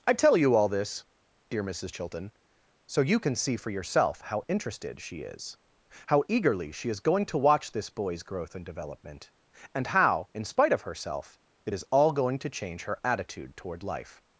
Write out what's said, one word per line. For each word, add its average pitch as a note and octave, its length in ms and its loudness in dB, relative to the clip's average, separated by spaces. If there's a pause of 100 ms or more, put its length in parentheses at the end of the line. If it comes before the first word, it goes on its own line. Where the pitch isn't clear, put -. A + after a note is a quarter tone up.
I B3+ 60 4
tell C4+ 220 6
you C#3 200 6
all G#2 120 6
this, G2+ 380 -2 (460)
dear G#2+ 100 -2
Missus F#2+ 300 -6
Chilton, F2 420 -8 (560)
so - 140 0
you D#3 180 4
can C#3 160 0
see A#2+ 220 -2
for - 120 -8
yourself G2 520 0
how G#2+ 260 -4
interested A2+ 540 -6
she D#2 220 -10
is, - 340 -12 (500)
how D3 220 4
eagerly A#2+ 420 2
she - 180 -6
is G#2 120 -2
going G3 240 2
to D#3+ 120 -4
watch C#3+ 360 4
this G#2+ 160 -4
boy's F2+ 340 -4
growth F2 320 -8
and F2+ 100 -10
development, D#2 680 -12 (420)
and C3 140 -2
how, B2 440 4
in G#2+ 120 -6
spite C#4+ 260 2
of C#3+ 120 2
herself, D#2 540 -8 (280)
it G#2 100 -2
is F#2+ 180 -6
all D3 220 6
going C3+ 280 0
to C#3+ 100 -6
change F2+ 340 -8
her - 220 -6
attitude F#2 500 -4
toward E2+ 260 -10
life. E2 380 -8 (200)